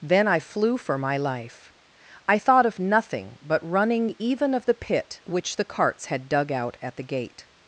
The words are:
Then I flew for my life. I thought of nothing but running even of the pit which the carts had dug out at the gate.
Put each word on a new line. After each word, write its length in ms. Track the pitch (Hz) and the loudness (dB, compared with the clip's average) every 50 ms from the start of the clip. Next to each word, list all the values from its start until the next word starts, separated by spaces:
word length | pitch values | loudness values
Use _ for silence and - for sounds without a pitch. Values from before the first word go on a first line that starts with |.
Then 260 | - 147 180 196 208 | 2 4 4 4 4
I 120 | 208 180 160 | 4 2 0
flew 380 | - - - 208 208 226 247 | 0 -4 -2 0 0 0 0
for 200 | - - - 143 | -2 -2 -4 -4
my 200 | 135 135 135 139 | -2 0 -2 -2
life. 560 | 139 143 139 131 123 117 120 - - - - _ _ _ _ _ _ - - - - _ | 0 -2 -2 -4 -6 -10 -14 -18 -20 -20 -20 _ _ _ _ _ _ -20 -20 -20 -6 _
I 120 | - 202 | 2 2
thought 300 | 214 - - 254 254 240 | 2 4 4 6 6 6
of 120 | 226 - - | 4 0 -2
nothing 600 | 185 190 208 220 - - - 117 95 98 120 - | -2 2 2 2 0 0 -8 -8 -8 -12 -18 -18
but 260 | - 147 156 - - 165 | -2 -2 -2 0 0 0
running 460 | 175 196 208 226 233 226 233 220 180 - | 0 2 2 2 2 0 0 -2 -4 -4
even 360 | 214 240 269 233 294 277 262 | -4 -4 0 0 0 0 0
of 120 | 247 - | 0 0
the 80 | - 233 | 0 0
pit 480 | _ - - 196 139 - _ - - _ | _ 0 -2 -2 -2 -2 _ -16 -16 _
which 320 | - 165 180 - - - | -4 -4 -4 -4 -4 -4
the 80 | - 202 | -4 -6
carts 420 | - - - 175 131 - - - | -4 0 0 0 0 0 -4 -6
had 220 | - 151 127 131 | -6 -6 -6 -2
dug 240 | 135 147 143 143 143 | 0 0 0 0 0
out 260 | 139 127 120 120 - - | -4 -4 -4 -6 -8 -8
at 140 | - 127 - | -10 -10 -10
the 80 | - 131 | -10 -8
gate. 440 | 127 139 131 120 - _ - - _ _ _ _ | -6 -6 -6 -6 -8 _ -20 -20 _ _ _ _